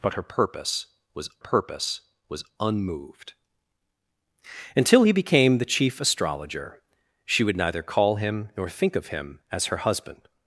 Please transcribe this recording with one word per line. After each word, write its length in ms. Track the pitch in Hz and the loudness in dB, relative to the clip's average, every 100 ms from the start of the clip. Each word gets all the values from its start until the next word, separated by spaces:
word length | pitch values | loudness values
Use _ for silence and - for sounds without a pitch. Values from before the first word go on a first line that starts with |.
But 140 | 101 | -2
her 80 | 92 | -4
purpose 640 | 87 - 107 - - - - _ _ | -6 0 0 0 -6 -6 -8 _ _
was 160 | - 73 _ | -12 -12 _
purpose 640 | - - - 76 - - _ _ _ | 0 0 0 -8 -8 -8 _ _ _
was 160 | 76 - _ | -12 -12 _
unmoved. 760 | 107 107 95 78 71 - - _ _ _ _ _ _ _ _ _ _ _ - - - | -2 0 -2 -6 -10 -20 -20 _ _ _ _ _ _ _ _ _ _ _ -20 -18 -4
Until 300 | - 127 247 | 0 6 8
he 100 | 220 | 8
became 460 | 190 180 151 131 123 | 4 4 6 6 4
the 60 | |
Chief 360 | 120 - 131 - | 0 0 0 0
Astrologer 800 | 143 - 80 73 73 73 69 - _ _ _ _ | -4 0 -2 -2 -8 -10 -10 -16 _ _ _ _
she 200 | - - | -6 0
would 120 | 107 90 | 0 2
neither 260 | 85 82 | -2 -2
call 340 | - - 101 104 | -2 2 4 2
him 320 | 104 107 104 - | -2 -4 -6 -8
nor 120 | 92 | -8
think 280 | - 190 - | -2 0 -2
of 100 | - | -6
him 300 | 80 71 73 _ | -8 -8 -16 _
as 160 | 92 - | -6 -4
her 100 | 90 | -2
husband. 500 | 110 95 - - _ _ | 0 -2 -6 -20 _ _